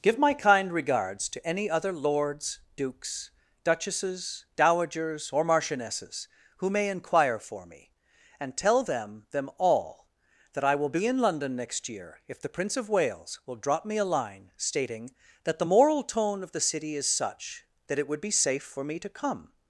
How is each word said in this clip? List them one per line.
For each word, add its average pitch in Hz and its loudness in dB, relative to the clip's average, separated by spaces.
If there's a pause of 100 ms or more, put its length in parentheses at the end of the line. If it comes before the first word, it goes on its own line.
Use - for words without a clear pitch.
Give 226 4
my 294 4
kind 190 6
regards 123 0
to - -12
any 190 -2
other 165 0
lords, 147 -2 (160)
dukes, - -6 (340)
duchesses, 180 -2 (120)
dowagers 160 2
or 151 2
marchionesses 151 -2 (300)
who 190 -2
may 202 0
inquire 165 2
for 95 -12
me, - -20 (480)
and 131 -6
tell 233 4
them 107 -6
them 139 -4
all 165 2 (460)
that 131 -2
I 139 6
will 143 2
be 165 0
in 262 0
London 151 0
next - -6
year 95 -12
if - -10
the 143 -6
Prince 196 -4
of 220 -4
Wales 127 0
will 127 -8
drop 143 0
me 214 -2
a 208 2
line 107 -2
stating 120 -4 (320)
that 160 -2
the 185 2
moral 262 4
tone 202 -4
of - -18
the - -6
city 156 -4
is 143 -4
such - -6 (220)
that 139 -2
it 143 -2
would 147 -4
be 208 -6
safe 143 0
for - -8
me 151 -6
to 196 -10
come. 180 -6 (180)